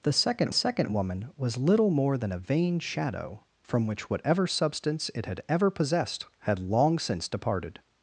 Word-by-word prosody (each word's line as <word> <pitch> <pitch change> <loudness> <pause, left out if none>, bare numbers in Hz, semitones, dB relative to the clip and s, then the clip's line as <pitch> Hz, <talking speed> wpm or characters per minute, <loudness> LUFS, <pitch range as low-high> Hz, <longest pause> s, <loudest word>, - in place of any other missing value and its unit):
The 150 - +2
second 240 - +3
second 245 - +2
woman 100 +3 -3
was 125 -5 -3
little 200 - +5
more 140 -4 +2
than 110 -6 -3
a 90 - -5
vain 165 - +1
shadow 80 - -5 0.2
from 115 -3 -1
which 105 -1 -6
whatever 175 +6 +1
substance 155 -2 -1
it 115 - -6
had 95 -1 -7
ever 170 +6 +4
possessed 170 -3 -1
had 105 -3 -1
long 130 - +3
since 85 - -2
departed. - - -4
140 Hz, 170 wpm, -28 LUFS, 105-170 Hz, 0.2 s, little